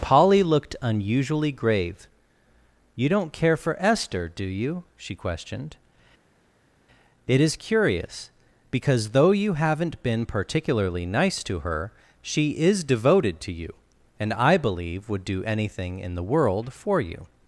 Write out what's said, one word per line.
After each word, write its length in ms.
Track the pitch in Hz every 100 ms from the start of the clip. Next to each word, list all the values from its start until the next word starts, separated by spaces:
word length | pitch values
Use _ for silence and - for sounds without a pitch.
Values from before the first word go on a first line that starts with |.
Polly 400 | - 135 185 196
looked 340 | 175 151 - -
unusually 680 | 123 110 101 123 135 156 151
grave. 580 | 131 113 104 87 87 - _ _ _ _ _ _ _ _
"You 120 | - 135
don't 240 | 202 165
care 240 | - 165
for 220 | 156 170 151
Esther, 500 | 190 226 - 92 85
do 140 | -
you?" 400 | 95 95 123 180 - _
she 160 | -
questioned. 640 | 98 98 82 - 104 151 - _ _ _ _ _ _ _ _ _ _ _ _ _ _ -
"It 120 | 131
is 160 | 156 -
curious, 760 | - 220 185 87 - - - _ _ _ _
because 400 | 127 - 127 107
though 180 | 127 170
you 240 | 202 208
haven't 480 | 151 156 151 170 113
been 240 | 127 113 117
particularly 800 | 107 92 - - 120 95 87 87
nice 380 | 110 190 -
to 160 | - 90
her, 320 | 85 78 95 _ _ _
she 360 | - - 151 -
is 260 | 165 208
devoted 560 | 143 123 123 190 120 80
to 100 | -
you 200 | 82 80 - _ _ _ _
and 160 | 107
I 240 | 113 127 185
believe 500 | 143 90 85 90 101
would 160 | 101
do 200 | 92 92
anything 560 | 104 107 107 - 90 92
in 160 | 92 87
the 80 |
world 500 | 90 156 127 95 123
for 260 | - 208 190
you." 280 | 87 82 - _